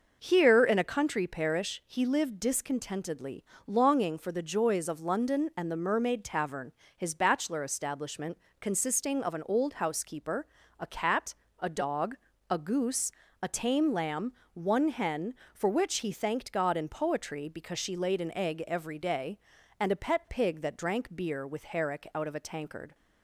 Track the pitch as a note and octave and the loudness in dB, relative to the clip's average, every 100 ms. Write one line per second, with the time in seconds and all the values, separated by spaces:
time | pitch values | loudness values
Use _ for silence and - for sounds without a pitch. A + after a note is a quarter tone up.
0 | _ _ - F4+ C#4+ A3+ B3+ G3 E3+ - | _ _ 4 8 10 8 8 4 2 0
1 | D4 A3+ F3+ - D#3 D#3+ G3+ - _ - | 0 0 -2 0 0 0 -2 -8 _ -2
2 | B3 D4 D4 G3 A3+ C4 - B3+ - G3 | 2 2 0 0 0 0 -2 -4 -2 -6
3 | F#3 D3 C3+ A#2 _ - - G#3 C4 C#4+ | -4 -6 -6 -10 _ -20 -2 4 6 6
4 | F3+ D#3+ F#3 F3 D#3+ F#3+ A#3 F#3+ D#3+ D#3+ | 2 -2 -4 -6 -2 2 2 2 0 -4
5 | E3 G3 B3 C#4 D#4 - E3+ E3 F3+ A3 | 0 0 2 0 0 -2 -4 -2 0 0
6 | A#3+ A#3+ - D#3+ D3+ C#3 C3 _ - _ | 0 -2 -2 -2 -2 -4 -10 _ -20 _
7 | F3 D#3 F#3 C4+ - D#3+ C#3 - D3 C#3+ | -6 2 4 4 0 -4 -4 -4 -4 -4
8 | C#3+ - D3+ E3+ _ _ G#3+ F#3+ C4 - | -6 -6 -6 -8 _ _ -2 0 0 0
9 | C#4+ C#4 E3+ E3 D#3 G#3+ C#4+ - E3 D#3 | 0 0 -2 -4 0 2 2 0 -2 -2
10 | - D3+ - G#3 D#4 _ - _ - - | -6 -8 -4 -4 -6 _ -20 _ -12 -2
11 | E3 A#3 - - _ _ F3+ D#3+ C#3+ D3 | 2 2 -2 -18 _ _ -6 -2 -2 0
12 | F#3 C4+ _ _ _ F3 D3+ C4+ A#3+ - | -2 -4 _ _ _ -2 0 0 0 -2
13 | - - _ _ F3 - A#3 C4+ D#4 F#3+ | -4 -8 _ _ -6 -2 0 2 2 2
14 | D#3 D3+ A#3 - _ F3 F3 A#3 D4+ B3+ | 0 -2 -4 -8 _ -4 2 4 4 2
15 | F#3 D3+ F#3+ - - - G3+ B3+ G4 - | 0 0 -4 -8 -20 0 2 2 2 0
16 | G#3+ - G#3+ A#3+ - G3+ F#3 E3+ D#3 - | -4 -2 -2 -2 -2 0 2 2 -2 -2
17 | D#4+ D4+ - D3 D3 E3 - F3 - F3+ | 0 0 -4 -8 -8 -10 -8 -6 -4 -2
18 | F3+ F#3+ E3+ - F3+ D#3+ D#3+ E3+ D#3 D#3 | 0 0 -2 -2 -2 -2 -4 -4 -4 -4
19 | F3 D3 C3+ G#3 _ - _ _ G3 G3 | -2 -2 -2 -10 _ -20 _ _ 0 0
20 | - E4+ - - G#3 D#3+ D3+ - E3+ A3 | 2 0 0 0 0 2 -4 -2 -2 -2
21 | - E3 F3 C#3 C#3 D3+ - E3+ D3+ C#3+ | -4 -6 -4 -4 -4 -8 -4 -2 -2 -4
22 | - D#3+ D3+ D3 - D#3+ D3+ G#2 D3 _ | -6 -6 -4 -6 -8 -8 -8 -10 -14 _
23 | _ _ | _ _